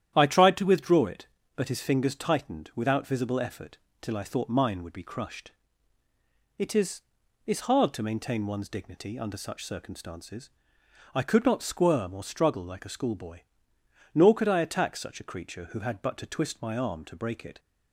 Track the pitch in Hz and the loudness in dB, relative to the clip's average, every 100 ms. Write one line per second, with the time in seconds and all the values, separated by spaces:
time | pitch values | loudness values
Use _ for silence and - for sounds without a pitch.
0 | _ - 143 - 185 190 190 190 - 170 | _ 4 6 8 6 6 2 2 6 4
1 | 101 - - _ _ - 127 123 - 135 | 4 -4 -18 _ _ -6 -4 -2 0 2
2 | 131 - - 151 - 80 78 - 117 135 | 2 -2 0 0 -2 -12 -10 -4 0 0
3 | - 131 117 127 120 - - - _ _ | 0 -4 -2 -2 -4 -8 -18 -20 _ _
4 | - 107 95 131 113 120 127 92 85 92 | -6 -6 -2 -4 0 0 0 -2 -10 -14
5 | - - 92 - - _ _ _ _ _ | -12 -10 -10 -12 -18 _ _ _ _ _
6 | _ _ _ _ _ - 196 214 185 - | _ _ _ _ _ -6 0 0 0 -6
7 | _ _ _ _ - 208 - 269 190 - | _ _ _ _ -4 -4 2 4 4 0
8 | 110 110 - 113 104 101 98 104 - 92 | -4 -4 -2 -4 -2 -4 -6 -8 -10 -14
9 | 101 123 113 98 - - - 92 - 87 | -10 -8 -8 -8 -10 -12 -10 -10 -10 -14
10 | 90 82 - 107 - _ _ _ _ _ | -12 -14 -14 -14 -16 _ _ _ _ _
11 | - 135 139 220 254 - - - 175 143 | -6 -4 2 4 4 0 -4 2 4 4
12 | 90 98 - - 160 104 87 92 98 - | -2 -8 -12 0 0 2 -10 -12 -14 -4
13 | 123 101 87 85 _ _ _ _ _ _ | -4 -4 -8 -16 _ _ _ _ _ _
14 | _ - 190 220 208 185 156 - 170 - | _ 6 8 8 2 2 0 -2 -2 -4
15 | - - - 92 87 - 85 110 113 104 | -12 -12 -12 -10 -10 -12 -10 -8 -6 -6
16 | 131 - - - 160 - 113 113 127 82 | -6 -8 -10 -4 -4 -4 -6 -4 -4 -6
17 | 82 87 117 117 - - _ _ _ | -12 -8 -8 -8 -12 -18 _ _ _